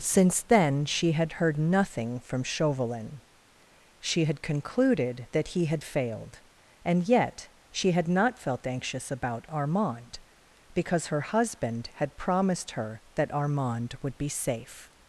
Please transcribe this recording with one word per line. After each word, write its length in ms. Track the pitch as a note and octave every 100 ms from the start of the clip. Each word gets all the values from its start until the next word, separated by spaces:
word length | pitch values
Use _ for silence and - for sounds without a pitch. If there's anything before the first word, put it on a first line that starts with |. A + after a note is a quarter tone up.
Since 380 | - G3+ F#3 -
then 440 | - A3+ D#3 C#3
she 260 | D3 - E3+
had 220 | D#3+ D#3+
heard 260 | - E3 D3+
nothing 600 | D#3+ F#3+ G3 - A2+ B2
from 220 | - C3
Chauvelin. 800 | B2+ - D#3 C3+ A#2+ A#2 A2 C#3+ _ _ _ _ _ - _ _
She 260 | - F3
had 160 | D#3 D3
concluded 840 | - D3 - - C4 G3+ B2 B2 A#2
that 180 | D#3+ D3+
he 160 | F#3
had 180 | D#3+ D#3
failed, 560 | - D3 B2 G#2 A2 - - _ _ _
and 240 | E3+ F3 F3
yet, 420 | A#3+ C#3+ - - - _
she 200 | - F#3+
had 180 | F3 E3+
not 300 | F3+ F3 -
felt 280 | D3+ B2 B2+
anxious 440 | B2+ - B2+ -
about 340 | C3 B2+ A#2 -
Armand, 680 | D#3 C#3+ F#3 G3 A#2 B2 - - _ _ - -
because 360 | - E3 E3+ -
her 120 | D3+
husband 720 | - A3 A#3 - A#2+ A#2 - -
had 200 | G3 -
promised 540 | - F#3 F#3+ F3+ -
her 300 | - A2 A2 -
that 160 | - C#3+
Armand 600 | C#3+ D3 C#3+ C3 A#2 A#2+ -
would 160 | C#3 -
be 140 | C#3+
safe. 600 | - - A#2 - - - _